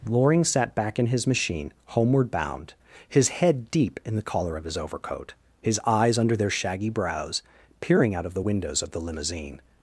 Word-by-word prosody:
Loring 135 +9 +5
sat 160 -7 +2
back 110 -1 -2
in 125 -1 +2
his 125 0 0
machine, 85 - 0
homeward 120 +1 +2
bound, - - -5 0.3
his 135 -3 +5
head 140 -10 +1
deep 155 -6 +1
in 115 - -5
the 110 - -1
collar 85 -6 -3
of 80 - -11
his 80 -1 -6
overcoat, - - -8 0.3
his 110 -1 +1
eyes 115 +1 +4
under 115 0 +3
their 105 -2 0
shaggy 95 +3 -2
brows 95 -8 -3 0.4
peering 100 - +4
out 85 0 -5
of 90 - -8
the 95 - -3
windows 100 0 -1
of - - -9
the 85 - -7
limousine. 80 -3 -6
110 Hz, 190 wpm, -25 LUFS, 85-120 Hz, 0.4 s, Loring